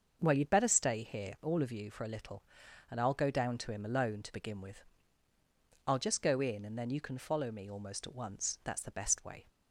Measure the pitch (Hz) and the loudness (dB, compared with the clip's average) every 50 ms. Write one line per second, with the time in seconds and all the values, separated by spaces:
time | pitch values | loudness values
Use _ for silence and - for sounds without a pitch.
0 | _ _ _ _ 175 160 143 139 151 - - 202 240 226 - - - 135 117 110 | _ _ _ _ 4 6 6 6 6 6 6 6 6 6 4 4 4 2 0 -2
1 | 113 - - 107 101 95 95 _ - 156 170 175 151 117 120 104 104 104 - - | -6 -6 -6 -4 -4 -6 -8 _ -2 0 2 2 2 0 -2 -6 -6 -8 -8 -8
2 | 117 110 110 104 - - 101 - _ _ - - - - - - - _ 123 117 | -6 -6 -6 -8 -10 -12 -14 -14 _ _ -20 -20 -20 -20 -20 -20 -16 _ -2 2
3 | 120 131 139 - 147 139 135 139 123 123 120 120 - - 107 104 101 107 120 135 | 2 2 4 4 2 2 4 2 2 2 0 -2 -4 -6 -4 -4 -4 0 2 2
4 | 131 113 107 104 107 - - 110 - 110 104 98 95 95 98 - - - _ _ | 2 2 0 -4 -8 -10 -10 -8 -8 -6 -8 -8 -8 -10 -12 -14 -20 -20 _ _
5 | _ _ _ _ _ _ _ _ _ _ _ _ _ _ _ _ _ - 139 131 | _ _ _ _ _ _ _ _ _ _ _ _ _ _ _ _ _ 2 2 2
6 | - 214 - - - 165 135 131 139 127 107 101 101 - 113 120 120 120 135 147 | 2 0 0 2 4 4 4 4 4 0 0 -2 -6 -6 -4 -4 -2 0 -2 -2
7 | - - 131 127 - - 156 156 139 117 110 107 95 101 101 101 101 98 101 - | -2 -4 -8 -8 -2 0 0 0 0 -2 -4 -8 -8 -8 -8 -8 -6 -6 -8 -8
8 | - - - 123 120 101 101 - - - - - _ - 101 - - - - 95 | -8 -8 -8 -8 -8 -8 -6 -4 -4 -4 -4 -4 _ -4 -4 -4 -6 -6 -8 -6
9 | 101 - - - - 95 95 - - - _ _ _ _ | 0 0 0 0 0 -12 -12 -12 -16 -20 _ _ _ _